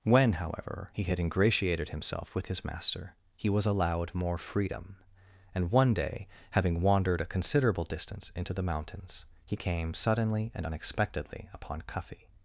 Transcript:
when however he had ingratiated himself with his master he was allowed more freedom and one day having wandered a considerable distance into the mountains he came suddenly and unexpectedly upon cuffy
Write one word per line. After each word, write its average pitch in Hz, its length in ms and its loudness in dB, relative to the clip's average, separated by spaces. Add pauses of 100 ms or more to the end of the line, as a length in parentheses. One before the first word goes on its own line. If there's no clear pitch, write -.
when 120 300 6
however 87 580 -6
he 101 120 -4
had 90 140 0
ingratiated 87 720 2
himself - 460 -6
with 92 100 -2
his - 180 -4
master 82 520 -6 (200)
he 107 140 0
was 101 160 2
allowed 85 480 2
more 90 240 0
freedom 95 600 -4 (580)
and 90 160 0
one 127 200 6
day 80 360 -2 (240)
having 87 300 2
wandered 95 380 4
a 78 60 0
considerable 98 580 2
distance 95 520 -6
into 92 180 -4
the 95 80 -2
mountains 87 640 -6 (180)
he - 120 -4
came 85 400 -2
suddenly 110 580 2
and - 120 -6
unexpectedly - 920 -4
upon - 280 -8
cuffy - 460 -10 (160)